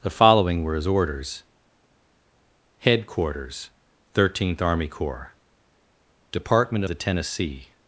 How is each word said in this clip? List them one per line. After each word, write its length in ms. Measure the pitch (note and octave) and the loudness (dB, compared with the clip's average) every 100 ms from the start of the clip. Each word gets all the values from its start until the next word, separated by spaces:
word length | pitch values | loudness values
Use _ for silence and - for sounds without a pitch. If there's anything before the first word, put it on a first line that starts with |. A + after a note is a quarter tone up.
The 60 | G2 | -8
following 540 | - A2 A2 F2+ F2 | 4 6 6 4 0
were 100 | D#2 | -2
his 140 | D#2 E2+ | -2 0
orders: 560 | G2 E2 C#2 C2+ - _ _ _ _ _ _ _ _ _ _ _ _ _ _ | 0 0 -4 -10 -14 _ _ _ _ _ _ _ _ _ _ _ _ _ _
Headquarters 920 | B2 A#2 G#2+ - D#2+ C#2+ C2 - - _ _ _ _ | 2 2 -2 -4 -4 -4 -10 -14 -18 _ _ _ _
Thirteenth 480 | - F#2+ - F#2 E2+ | 0 0 0 -4 -2
Army 260 | F2 E2 D2+ | 0 0 -4
Corps, 480 | - D2+ C2 - _ _ _ _ _ _ _ _ _ _ | -6 -8 -8 -14 _ _ _ _ _ _ _ _ _ _
Department 540 | - - A2+ B2 A2 F#2 | -10 2 2 2 -2 -4
the 60 | |
Tennessee. 800 | E2 - F2+ E2 - E2+ C2+ - _ | -4 -2 -2 -4 -6 -6 -6 -18 _